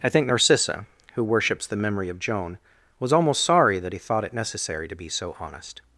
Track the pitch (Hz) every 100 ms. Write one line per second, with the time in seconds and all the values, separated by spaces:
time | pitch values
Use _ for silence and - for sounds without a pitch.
0 | 131 156 127 120 - 135 - - 104 _
1 | _ - 110 110 - 110 - 104 107 101
2 | 90 90 - 107 87 90 _ _ _ _
3 | 127 160 160 135 - 175 123 95 90 92
4 | - 110 104 117 110 101 - 80 80 87
5 | 82 - 90 - 80 71 - - _